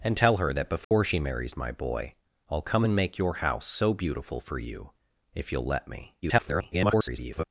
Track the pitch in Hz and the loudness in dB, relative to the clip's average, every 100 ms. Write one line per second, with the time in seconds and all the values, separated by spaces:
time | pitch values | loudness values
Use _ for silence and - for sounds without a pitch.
0 | 113 110 117 104 80 69 67 82 - 107 | 0 4 4 4 2 0 -2 -4 2 2
1 | 101 87 71 62 62 - 62 62 67 58 | 4 0 -2 -4 -4 -4 -6 -6 -4 -4
2 | 55 _ _ _ _ 76 - 110 113 101 | -6 _ _ _ _ -6 0 2 4 4
3 | 92 - 90 - 76 57 - - 107 98 | 2 0 -2 0 -2 0 -2 2 2 2
4 | 87 60 - 64 - 69 57 53 - _ | -2 -2 -6 -8 -6 -8 -6 -10 -14 _
5 | _ _ _ 87 - 67 62 69 - 57 | _ _ _ -8 -4 -2 0 -2 -4 -14
6 | - _ 82 120 - 78 - 87 101 - | -14 _ 2 2 2 -4 -2 0 4 4
7 | - 120 120 - - | 0 -4 -6 -6 -4